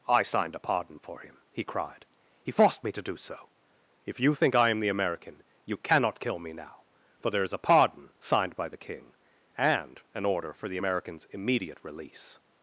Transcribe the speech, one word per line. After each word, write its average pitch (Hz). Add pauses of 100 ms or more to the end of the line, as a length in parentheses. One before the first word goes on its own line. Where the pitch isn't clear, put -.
"I 120
signed 85
a -
pardon 85
for -
him!" -
he 107
cried. - (360)
"He -
forced 208
me 110
to 101
do 90
so. - (560)
If 104
you 135
think 143
I 120
am 110
the 107
American, 87 (220)
you 107
cannot 127
kill 101
me 85
now, 78 (380)
for 120
there 98
is 95
a 90
pardon 143
signed 95
by 85
the -
king, 64 (440)
and 92 (140)
an 104
order 85
for -
the 92
American's 90
immediate 98
release. - (240)